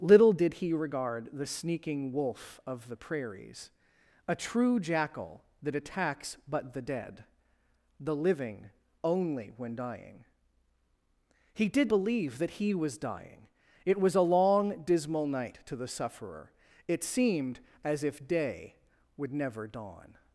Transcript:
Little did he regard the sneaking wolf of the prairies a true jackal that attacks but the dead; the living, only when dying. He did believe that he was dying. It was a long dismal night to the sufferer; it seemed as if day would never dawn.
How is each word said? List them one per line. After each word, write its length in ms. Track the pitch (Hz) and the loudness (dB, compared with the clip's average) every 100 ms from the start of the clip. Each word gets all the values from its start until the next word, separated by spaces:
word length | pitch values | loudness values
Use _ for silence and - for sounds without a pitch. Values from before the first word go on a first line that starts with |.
Little 300 | 165 208 226 | 12 12 12
did 220 | 170 170 | 8 2
he 180 | - 175 | 2 -2
regard 560 | 160 151 139 127 117 113 | -2 -2 -2 -2 -4 -8
the 140 | 139 | -8
sneaking 640 | 139 - 165 165 160 143 135 | -8 -6 -4 -4 -4 -4 -2
wolf 480 | 135 135 110 - - | -2 -2 -4 -16 -14
of 220 | - 127 117 | -10 -10 -10
the 80 | |
prairies 720 | 117 - 156 120 95 110 - - _ _ _ _ _ - | -14 -6 -6 -6 -10 -14 -16 -20 _ _ _ _ _ -6
a 80 | |
true 440 | 175 - 233 247 240 | -4 -2 2 2 2
jackal 640 | 160 160 151 - 87 - _ _ | 0 0 0 -4 -12 -14 _ _
that 140 | 143 | -4
attacks 640 | 143 143 - 170 139 - - - | -4 -6 -2 -2 -2 -10 -14 -6
but 260 | 147 131 | -6 -4
the 80 | 135 | -10
dead; 440 | 123 127 95 92 - _ _ _ _ _ _ _ | -6 -6 -8 -14 -20 _ _ _ _ _ _ _
the 160 | 147 | -6
living, 560 | 147 170 156 120 98 101 _ _ _ | 0 0 0 -4 -8 -16 _ _ _
only 480 | 165 180 175 139 101 113 | 0 0 0 -2 -6 -10
when 180 | 120 | -8
dying. 500 | 117 123 104 98 98 117 _ _ _ _ _ _ _ _ _ _ _ _ | -6 -8 -8 -14 -20 -20 _ _ _ _ _ _ _ _ _ _ _ _
He 140 | - 214 | -2 0
did 260 | 277 233 | 2 4
believe 500 | 202 196 240 147 120 | 2 2 0 -2 -2
that 140 | 170 | -4
he 220 | - 208 | -2 -2
was 240 | 190 156 120 | 0 -2 -4
dying. 480 | 131 90 90 - - _ _ _ | -8 -8 -12 -20 -20 _ _ _
It 160 | 180 190 | 0 2
was 160 | 190 185 | 4 4
a 60 | |
long 600 | 175 180 190 202 202 165 | 6 6 6 4 2 -2
dismal 440 | 151 170 151 160 147 | 2 2 2 -2 -2
night 340 | 135 113 - - | -2 -6 -10 -12
to 100 | 131 | -8
the 120 | 123 | -8
sufferer; 600 | - 120 - 101 78 - _ _ _ - | -6 -6 -8 -14 -14 -16 _ _ _ -4
it 160 | 165 | -4
seemed 560 | - - 247 170 131 123 - _ | -2 2 2 2 -2 -8 -16 _
as 180 | 151 151 | -4 -2
if 240 | 143 139 131 | -2 -4 -4
day 480 | 170 139 85 82 _ _ _ _ - | -2 -2 -6 -14 _ _ _ _ -10
would 160 | 143 | -6
never 360 | 143 139 110 110 | -4 -6 -6 -10
dawn. 480 | 117 104 87 - - _ | -10 -12 -16 -20 -20 _